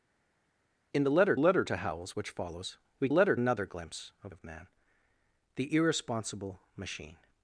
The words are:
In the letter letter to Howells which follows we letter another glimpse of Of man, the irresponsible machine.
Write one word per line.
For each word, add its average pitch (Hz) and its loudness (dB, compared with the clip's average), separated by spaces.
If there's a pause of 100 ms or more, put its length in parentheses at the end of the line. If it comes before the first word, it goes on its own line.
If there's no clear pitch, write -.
(920)
In 143 2
the 139 4
letter 170 6
letter 156 4
to 110 -2
Howells 90 -6
which 104 -6
follows 87 -10 (240)
we 135 0
letter 160 4
another 120 0
glimpse - -12 (100)
of 98 -14
Of 87 -18
man, 82 -14 (920)
the 139 -2
irresponsible 113 -2 (160)
machine. 87 -10 (260)